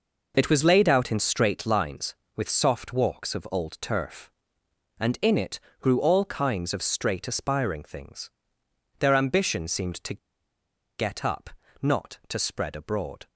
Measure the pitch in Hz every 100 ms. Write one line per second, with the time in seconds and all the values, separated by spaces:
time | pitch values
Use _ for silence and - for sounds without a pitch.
0 | _ _ _ - - 147 160 190 180 135
1 | - 107 - - 110 - 110 107 80 67
2 | - - _ - 107 - 147 120 - 123
3 | 113 - - 92 - 95 80 - - 104
4 | 69 - - _ _ _ _ _ _ _
5 | 117 123 214 175 95 - _ _ 135 127
6 | 156 185 196 - 139 98 87 95 - -
7 | 113 95 - - - 139 117 78 69 73
8 | 69 - - _ _ _ _ _ _ _
9 | 143 135 135 185 190 92 82 - 90 85
10 | - 104 _ _ _ _ _ _ _ -
11 | 104 - 123 82 - - _ _ 139 120
12 | - - _ 107 - - 82 76 - 107
13 | 76 - -